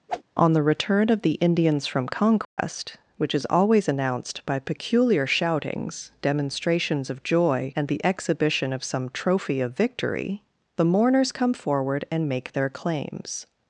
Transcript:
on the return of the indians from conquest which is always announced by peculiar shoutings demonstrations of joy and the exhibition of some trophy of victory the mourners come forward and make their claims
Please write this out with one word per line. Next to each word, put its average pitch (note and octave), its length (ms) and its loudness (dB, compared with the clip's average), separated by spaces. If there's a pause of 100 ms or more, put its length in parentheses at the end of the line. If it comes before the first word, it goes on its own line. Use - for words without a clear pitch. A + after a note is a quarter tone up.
(380)
on E3 160 4
the D#3 80 4
return G3 480 2
of A3 140 0
the D#3+ 80 2
indians E3 560 2
from B2+ 180 -2
conquest - 920 -2 (200)
which D3+ 160 -2
is C#3 160 0
always G3+ 380 4
announced C3+ 580 -2
by C3+ 140 -2
peculiar G#3+ 640 2
shoutings - 880 -2 (100)
demonstrations C#3+ 880 0
of C3 160 -8
joy C#3+ 500 2
and D3 140 0
the - 160 -2
exhibition D#3 680 0
of C3 100 -6
some B2+ 240 -4
trophy E3 540 -2
of B2 120 -4
victory B2+ 680 -2 (340)
the E3+ 80 2
mourners B3 480 4
come B3 220 0
forward C#3 560 -2
and D#3+ 180 0
make B2+ 240 -4
their C3+ 160 0
claims - 760 -6 (240)